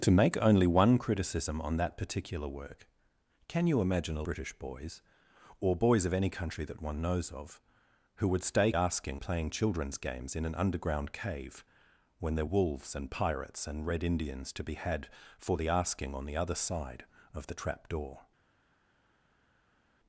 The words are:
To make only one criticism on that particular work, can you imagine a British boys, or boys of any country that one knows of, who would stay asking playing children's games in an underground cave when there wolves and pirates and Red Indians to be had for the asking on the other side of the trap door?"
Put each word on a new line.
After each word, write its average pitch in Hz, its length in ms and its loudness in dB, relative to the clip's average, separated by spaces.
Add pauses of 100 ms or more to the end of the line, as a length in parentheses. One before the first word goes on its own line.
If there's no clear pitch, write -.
To - 100 6
make 110 260 8
only 104 280 6
one 95 320 8
criticism 92 640 -2
on 78 160 -2
that 85 180 -2
particular 87 520 -6
work, 69 400 -12 (600)
can 170 200 0
you 147 140 4
imagine 90 360 0
a 76 60 -4
British 80 300 -6
boys, 67 480 -12 (580)
or 92 160 2
boys 113 300 6
of 85 80 2
any 95 160 2
country 82 380 -4
that - 160 -12
one 76 180 -4
knows 87 320 0
of, 71 300 -14 (540)
who 104 120 0
would 90 160 2
stay 104 320 4
asking 85 440 0
playing 82 320 -2
children's 78 480 0
games 64 400 -6
in 80 80 -2
an 80 100 -2
underground 82 600 -2
cave 71 500 -8 (540)
when 80 160 -2
there 78 160 -2
wolves 80 500 0
and 69 160 -6
pirates 76 560 -4
and 76 200 -6
Red 85 180 -2
Indians 73 480 -2
to - 100 -8
be 73 120 -6
had 78 340 -4 (300)
for - 180 -2
the 80 140 0
asking 82 440 0
on 69 120 -6
the 71 100 -6
other 85 200 -2
side 69 500 -6 (260)
of - 140 -10
the 71 80 -10
trap - 340 -6
door?" 73 380 -6 (1800)